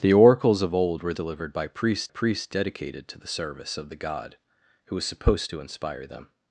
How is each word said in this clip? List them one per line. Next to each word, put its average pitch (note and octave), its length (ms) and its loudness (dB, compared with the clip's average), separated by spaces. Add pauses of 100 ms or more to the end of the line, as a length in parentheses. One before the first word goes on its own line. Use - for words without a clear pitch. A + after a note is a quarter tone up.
The G2 120 6
oracles A2 500 8
of E2+ 100 -2
old F2 300 0
were F2 100 -4
delivered D#2+ 400 -8
by D#2 140 -6
priests - 400 -2
priests - 400 -4
dedicated D2 640 -8
to - 100 -20
the - 80 -18
service C#2+ 500 -10
of D2 120 -12
the D2+ 80 -16
God, D2+ 400 -10 (480)
who - 100 -8
was F2+ 100 -6
supposed - 460 0
to D#2+ 120 -10
inspire C#2 460 -10
them. A#1+ 220 -16 (220)